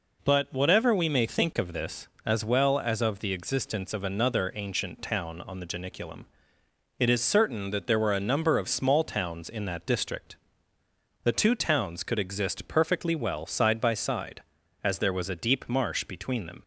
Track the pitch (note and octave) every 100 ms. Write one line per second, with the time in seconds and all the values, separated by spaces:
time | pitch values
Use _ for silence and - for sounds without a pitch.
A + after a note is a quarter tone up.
0 | _ _ - C#3+ C3+ C3+ C#3+ G3+ B3 G3+
1 | E3 C#3+ A2+ - E3+ - F2+ E2 D#2+ -
2 | - _ A2 A2 G#2+ B2 C#3 C#3 A#2 G#2+
3 | A#2 G2+ G2+ F#2 - C3+ - G#2+ F#2 G#2
4 | F#2+ G2 B2 A#2+ F#2 G#2+ G2+ G2 F#2 F2+
5 | - G#2+ E2+ E2 - F#2+ F2 F#2 F2+ -
6 | F2+ F2 - _ _ _ _ _ _ _
7 | A#2+ A#2+ - G#3 A3 A2+ G2 G2+ G2 A2
8 | A2 G2 G2+ C#3+ D#3+ B2 F#2 - C3+ D3
9 | D#3+ A2+ F2+ E2 E2 A2+ G2+ E2+ - B2
10 | - - _ - _ _ _ _ _ _
11 | _ _ A#2+ - G#3+ A#3+ - D3 F#2 F2
12 | - G#2 F#2 G2 G2 - - D#3 D#3+ F3+
13 | E3+ E3 A2 D#2 D#2+ - A2 A2+ A#2 A2
14 | - A2+ F#2+ - - _ _ _ G2+ F#2
15 | G2+ F#2 F2+ F2 A2+ C3 - B2+ G2+ -
16 | - F2+ - B2+ F2+ -